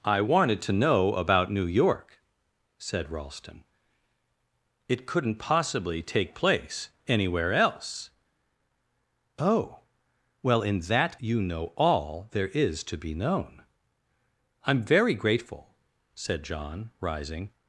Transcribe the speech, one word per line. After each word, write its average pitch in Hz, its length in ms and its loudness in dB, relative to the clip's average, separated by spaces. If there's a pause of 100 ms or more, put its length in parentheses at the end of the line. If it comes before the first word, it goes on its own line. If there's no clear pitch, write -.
"I 104 180 2
wanted 127 420 2
to 107 100 0
know 104 400 4
about 92 380 2
New 98 160 0
York," 120 540 0 (580)
said 80 320 -6
Ralston. 78 540 -12 (1200)
"It 123 180 -2
couldn't 123 300 -2
possibly 110 680 -2
take 95 320 -2
place - 560 -2 (180)
anywhere 92 460 0
else." - 560 -2 (1300)
"Oh 185 440 0 (600)
well 117 220 4
in 101 160 2
that 117 400 0
you 117 220 -2
know 85 380 -2
all 104 540 0
there 95 160 -2
is 104 360 -2
to 85 140 -8
be 80 160 -8
known." 120 500 -4 (1000)
"I'm 139 180 2
very 185 320 4
grateful," - 600 -2 (400)
said 80 280 -6
John, 80 480 -10 (100)
rising. 80 500 -6 (200)